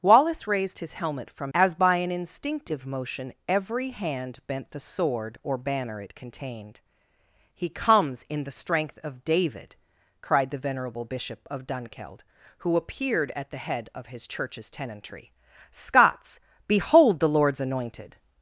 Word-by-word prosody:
Wallace 260 - +7
raised 195 -2 0
his 165 -3 -2
helmet 150 -7 -5
from 140 -1 -8
as 180 -1 +5
by 185 -1 +5
an 180 0 -2
instinctive 175 - -3
motion 130 -1 -6
every 225 +8 0
hand 135 - -6
bent 135 -1 -6
the 145 - -9
sword 120 - -1
or 135 -2 -2
banner 125 -5 -4
it 100 - -15
contained. 120 -4 -11 0.7
"He 175 - -5
comes 190 - +4
in 150 -1 -5
the 140 - -8
strength 155 +2 -1
of 130 -4 -10
David!" 160 0 -1 0.4
cried 135 -1 +2
the 140 - -5
venerable 130 -3 -5
bishop 130 +1 -7
of 135 -2 -9
Dunkeld, 125 -4 -9 0.4
who 170 -1 0
appeared 170 - -1
at 140 +1 -8
the 135 -3 -8
head 115 -1 -5
of 125 - -12
his 120 -1 -4
church's 110 -3 -4
tenantry; 110 - -10 0.4
"Scots, - - +5 0.3
behold 210 - +7
the 160 - +4
Lord's 145 -2 +3
anointed!" 130 -3 -5
140 Hz, 150 wpm, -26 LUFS, 130-180 Hz, 0.7 s, Wallace